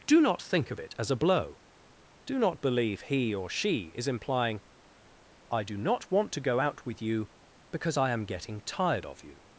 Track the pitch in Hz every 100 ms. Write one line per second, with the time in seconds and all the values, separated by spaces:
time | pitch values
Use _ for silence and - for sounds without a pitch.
0 | - 311 285 - - 175 - 110 - -
1 | 113 127 170 175 73 - - - - -
2 | - - - 262 208 - 135 123 117 98
3 | - 139 120 101 90 - 214 143 85 -
4 | 123 123 - 127 117 107 - - - -
5 | - - - - - 117 101 104 117 247
6 | - 190 208 - 135 123 143 - 131 113
7 | 110 110 107 - - - - 165 170 143
8 | 135 117 101 92 - 104 - - 180 113
9 | 76 69 73 69 -